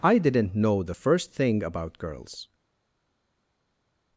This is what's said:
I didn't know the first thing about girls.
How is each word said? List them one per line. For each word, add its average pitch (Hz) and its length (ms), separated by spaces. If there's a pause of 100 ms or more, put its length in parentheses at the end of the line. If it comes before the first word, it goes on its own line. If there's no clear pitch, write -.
I 185 140
didn't 127 380
know 107 260
the 90 140
first 160 400
thing 117 280
about 87 380
girls. - 500 (1700)